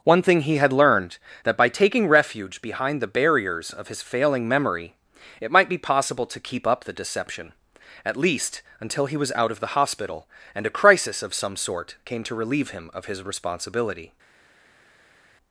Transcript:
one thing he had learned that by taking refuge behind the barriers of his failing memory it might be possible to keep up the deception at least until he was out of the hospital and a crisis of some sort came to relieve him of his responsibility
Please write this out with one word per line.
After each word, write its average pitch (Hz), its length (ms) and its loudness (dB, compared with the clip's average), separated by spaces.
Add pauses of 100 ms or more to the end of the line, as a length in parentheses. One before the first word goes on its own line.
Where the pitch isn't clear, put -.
one 170 200 6
thing 175 180 6
he 147 160 0
had 135 160 4
learned 120 460 4 (240)
that 113 140 0
by 120 120 6
taking 202 380 2
refuge 131 540 2
behind 131 420 -4
the 107 40 -2
barriers 104 680 0
of - 160 -14
his 110 120 -10
failing 127 460 0
memory 107 480 -2 (460)
it 113 100 -8
might 180 180 6
be 175 80 -4
possible 135 500 -2
to - 120 -14
keep - 260 -8
up 117 200 0
the 101 80 -10
deception 90 600 -10 (520)
at 107 100 -2
least 147 460 0 (180)
until 139 280 -4
he 147 100 -6
was 139 160 -2
out 113 180 0
of 107 80 -8
the - 160 -6
hospital 101 540 -2 (260)
and 101 100 -6
a - 60 -2
crisis - 500 4
of 101 140 -8
some 98 220 -6
sort 87 480 -6
came 117 180 -8
to 117 120 -8
relieve 120 360 -4
him 85 220 -14
of 92 140 -12
his 95 160 -8
responsibility 92 920 -6 (1400)